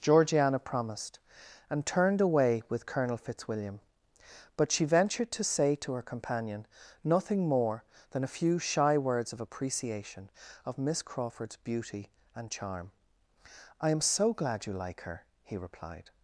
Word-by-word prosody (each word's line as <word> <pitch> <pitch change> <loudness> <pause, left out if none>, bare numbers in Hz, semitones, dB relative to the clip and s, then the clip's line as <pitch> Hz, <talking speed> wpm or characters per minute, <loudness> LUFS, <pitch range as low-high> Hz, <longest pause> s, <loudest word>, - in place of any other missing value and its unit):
Georgiana 150 -3 +6
promised, 120 -5 -5 0.5
and 145 -1 -2
turned 190 +2 +4
away 135 - +5
with 120 +1 -4
Colonel 125 -3 -1
Fitzwilliam, 110 -3 -7 0.8
but 150 - +3
she - - +5
ventured 190 +9 +3
to 215 - -2
say 145 -7 +3
to 140 -2 -6
her 125 - -4
companion 115 -3 -6 0.4
nothing 180 +3 +2
more 115 -5 +1 0.3
than 135 -1 -3
a - - -1
few 170 +5 +1
shy 150 -2 +4
words 125 -4 0
of 115 - -12
appreciation 110 -6 -5 0.4
of - - -7
Miss 155 +4 -1
Crawford's 115 -6 -7
beauty 105 -4 -7 0.3
and 115 -2 -11
charm. 95 -2 -7 0.9
"I 155 - +2
am 155 0 +2
so 210 +8 +5
glad 115 - -3
you 105 - -6
like 90 -2 -8
her," - - -11 0.2
he - - -8
replied. - - -13
130 Hz, 150 wpm, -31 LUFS, 110-155 Hz, 0.9 s, Georgiana